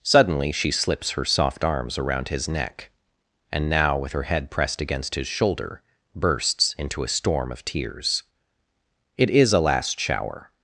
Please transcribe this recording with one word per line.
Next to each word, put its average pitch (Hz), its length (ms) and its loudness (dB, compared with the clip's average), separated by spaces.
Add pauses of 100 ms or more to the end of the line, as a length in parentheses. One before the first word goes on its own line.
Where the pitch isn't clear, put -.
Suddenly 80 480 6
she - 200 -2
slips - 400 -2
her 69 140 -4
soft - 380 0
arms 67 340 -2
around 67 320 -2
his 71 180 -4
neck, 78 420 -6 (600)
and 76 180 -2
now 76 280 2
with 69 160 -6
her 69 100 -2
head 73 260 -2
pressed - 320 -2
against 69 340 -4
his 67 120 -4
shoulder, - 540 -2 (340)
bursts - 600 0
into 71 260 -4
a 62 40 -4
storm 67 440 0
of 60 120 -12
tears. - 600 -4 (920)
It 127 120 4
is 120 240 6
a 95 60 6
last 71 420 2
shower. - 500 -4 (140)